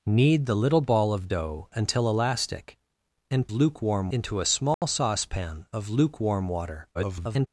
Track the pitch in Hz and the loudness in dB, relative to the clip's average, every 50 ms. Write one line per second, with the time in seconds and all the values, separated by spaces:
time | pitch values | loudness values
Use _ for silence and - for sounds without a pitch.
0 | _ 104 104 117 131 151 160 156 139 123 107 104 110 143 156 165 143 123 117 110 | _ 2 4 6 6 6 4 4 2 2 2 2 2 4 4 2 4 4 2 2
1 | 107 107 104 98 92 92 98 85 80 78 78 78 85 _ - 117 110 - - 123 | 4 2 0 -2 -2 -4 -4 -2 -2 -4 -6 -8 -12 _ -4 -2 -2 0 0 0
2 | 120 113 107 110 117 123 127 - - - - 85 - - - _ _ _ _ _ | 2 2 2 2 0 0 -2 -2 -4 -6 -8 -12 -12 -18 -20 _ _ _ _ _
3 | _ _ _ _ _ _ 135 131 127 - 107 117 147 160 151 - 113 107 104 98 | _ _ _ _ _ _ 0 0 0 0 2 2 2 2 2 -2 -2 0 0 0
4 | 95 92 113 123 107 - 107 98 87 - - - 131 139 156 _ 175 147 - - | 0 0 -2 -4 -4 -4 -4 -2 0 0 0 0 0 -2 -2 _ -2 -4 -2 -2
5 | 139 110 107 - - _ - 95 90 82 80 78 92 _ - 113 101 101 107 127 | 0 0 0 -2 -4 _ -4 -6 -6 -6 -8 -12 -12 _ -8 -8 -6 -2 2 2
6 | 156 156 - - 110 107 104 98 95 90 90 85 85 82 78 76 - _ _ - | 2 2 2 -2 0 0 0 0 0 -2 -2 -4 -4 -6 -10 -12 -14 _ _ -4
7 | 98 98 92 87 85 117 107 135 135 _ | -4 -4 -4 -6 -8 -2 0 0 0 _